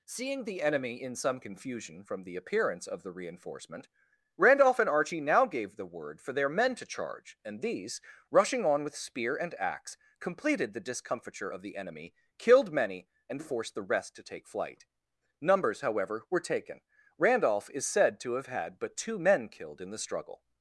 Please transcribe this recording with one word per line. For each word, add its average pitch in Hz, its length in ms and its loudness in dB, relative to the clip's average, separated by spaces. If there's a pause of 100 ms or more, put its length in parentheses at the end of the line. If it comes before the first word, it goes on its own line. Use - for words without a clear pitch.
Seeing 269 380 -6
the 190 180 -6
enemy 131 400 0
in 127 140 -6
some 131 240 -2
confusion 101 640 -10
from 95 220 -8
the 87 120 -10
appearance 113 520 -2
of 92 140 -8
the 95 100 -8
reinforcement, 85 760 -12 (500)
Randolph 262 420 8
and 202 100 4
Archie 151 300 2
now 170 260 6
gave 113 300 -4
the 95 100 -8
word 80 360 -12
for 139 100 -6
their 139 180 2
men 233 260 2
to - 100 -12
charge, - 580 -10
and 107 180 -8
these, 196 380 -6 (300)
rushing 220 340 4
on 147 180 4
with 147 140 -6
spear 123 400 -4
and 170 200 -6
axe, 87 420 -6 (220)
completed 175 540 -2
the 117 60 -6
discomfiture 107 720 -8
of 92 140 -8
the 98 140 -12
enemy, 85 380 -10 (240)
killed 233 340 8
many, 101 380 -2 (180)
and 139 160 -10
forced 113 320 -6
the 113 60 -4
rest 98 340 -2
to 104 80 -18
take - 240 -14
flight. 85 380 -6 (560)
Numbers, 156 400 2
however, 107 480 -2
were 180 100 2
taken. 107 420 -4 (360)
Randolph 156 540 4
is 135 160 -4
said 143 320 4
to 123 140 -4
have 131 120 -4
had 92 340 -6
but - 180 -8
two 226 220 -6
men 160 300 2
killed 76 320 -14
in 92 80 -10
the 107 80 -10
struggle. - 460 -8 (180)